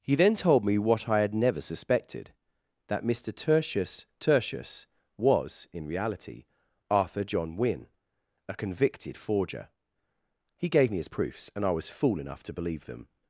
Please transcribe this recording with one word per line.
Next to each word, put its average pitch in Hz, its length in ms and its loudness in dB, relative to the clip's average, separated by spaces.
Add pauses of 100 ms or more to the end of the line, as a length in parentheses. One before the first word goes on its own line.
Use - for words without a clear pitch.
He 139 140 2
then 196 200 6
told 143 300 4
me 104 140 4
what 110 280 2
I 107 120 4
had 104 160 2
never 110 260 2
suspected - 720 -4 (540)
that - 180 -4
Mister 117 260 -2
Tertius 156 720 -2 (140)
Tertius - 680 0 (280)
was, 101 560 0
in 80 140 -8
reality, 82 600 -6 (440)
Arthur 101 340 2
John 82 320 -2
Wynne, 92 320 -2 (640)
a 95 60 -8
convicted 95 600 -2
forger. 92 540 -4 (880)
He 175 120 -4
gave 139 220 4
me 104 80 -4
his 78 120 -4
proofs, - 500 -6
and 104 80 -4
I 95 80 2
was 82 180 -4
fool 107 300 0
enough 69 240 -10
to 76 100 -10
believe 85 300 -6
them. 58 240 -14 (220)